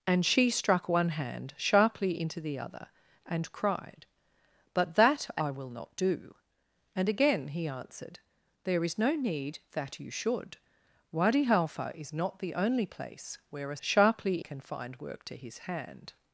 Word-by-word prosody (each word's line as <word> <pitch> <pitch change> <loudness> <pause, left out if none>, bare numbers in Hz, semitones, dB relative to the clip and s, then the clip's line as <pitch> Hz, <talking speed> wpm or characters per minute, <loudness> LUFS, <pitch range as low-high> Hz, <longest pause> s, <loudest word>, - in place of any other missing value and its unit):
And 180 -1 +4
she 250 +5 +6
struck 195 -6 +3
one 175 -1 +3
hand 145 -3 -6
sharply 200 -4 +4
into 165 +1 -4
the 155 -4 -5
other - - -11 0.4
and 165 -1 -4
cried, 205 -1 -3 0.7
"But 180 -2 +1
that 245 +7 +6
I 150 -2 0
will 135 -1 -9
not 120 -1 -12
do." 185 -1 -1 0.6
And 185 +2 +1
again 215 - +3
he 165 +2 -4
answered: 130 -4 -10 0.4
"There 180 -3 +1
is 170 -1 -2
no 250 +8 +3
need 160 - -3
that 140 -3 -6
you - - -11
should. - - -3 0.5
Wadi 220 - +4
Halfa 210 - +2
is 155 -1 -12
not 185 +4 -3
the 185 -4 -5
only 225 +5 +1
place - - -11
where 140 -1 -7
a 145 - -7
sharply 200 -3 +4
can 145 -3 -11
find 130 -1 -9
work - - -11
to - - -10
his - - -13
hand." - - -9
175 Hz, 160 wpm, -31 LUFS, 150-205 Hz, 0.7 s, she